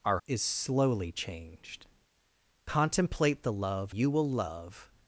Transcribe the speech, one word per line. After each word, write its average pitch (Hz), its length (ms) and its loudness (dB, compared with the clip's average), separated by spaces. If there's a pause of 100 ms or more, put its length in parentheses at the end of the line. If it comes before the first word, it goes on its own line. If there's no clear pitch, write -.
Our 98 240 2
is 120 140 -2
slowly 127 680 0
changed. - 760 -12 (760)
Contemplate 151 800 2
the 123 80 0
love 98 440 -2
you 120 140 2
will 147 200 2
love. 87 600 -4 (180)